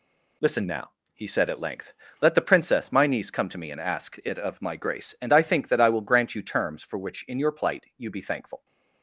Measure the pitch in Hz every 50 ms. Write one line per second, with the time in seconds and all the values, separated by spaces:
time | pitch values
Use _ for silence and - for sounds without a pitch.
0 | _ _ _ _ _ _ _ _ 151 147 - 117 101 87 80 67 - - _ _
1 | _ _ _ _ 110 98 - 110 90 82 82 - 80 76 65 - - - _ _
2 | - - _ _ - 156 - 170 - - 190 175 160 - 113 85 - - - 131
3 | 147 147 135 113 95 - - - 104 90 - 87 82 76 73 76 80 90 85 80
4 | - - - - _ - 95 87 101 95 90 _ 101 87 82 82 - 85 71 -
5 | - - - _ 123 117 143 156 165 - 190 147 - - 127 117 120 113 113 110
6 | 104 - 123 120 120 - - 110 95 - - 131 98 80 78 76 - _ - 98
7 | 95 92 - - - - 123 131 143 151 151 - 101 82 73 69 _ _ _ _
8 | 123 110 98 98 - - 92 71 - _ - - _ _ _ _ _ _ _ _